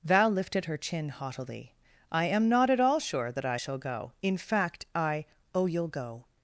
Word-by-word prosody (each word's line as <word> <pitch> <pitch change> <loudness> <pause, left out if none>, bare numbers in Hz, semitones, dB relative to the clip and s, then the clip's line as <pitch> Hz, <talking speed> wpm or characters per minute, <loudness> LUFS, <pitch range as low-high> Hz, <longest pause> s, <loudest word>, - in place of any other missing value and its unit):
Val 190 +6 +7
lifted 190 -2 -1
her 155 -2 -4
chin 155 -1 -4
haughtily. 130 -1 -9 0.4
"I 165 +1 +2
am 210 +5 +3
not 250 +2 +6
at 260 -1 +5
all 265 +5 +6
sure 125 - -2
that 135 +2 -5
I 125 -2 0
shall 135 +2 -4
go. 130 -2 -7
In 190 -1 +1
fact, 190 -2 -1
I" 155 -2 0 0.3
"Oh, 185 0 +3
you'll 170 -1 -1
go!" 120 -5 -9
170 Hz, 195 wpm, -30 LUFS, 135-195 Hz, 0.4 s, Val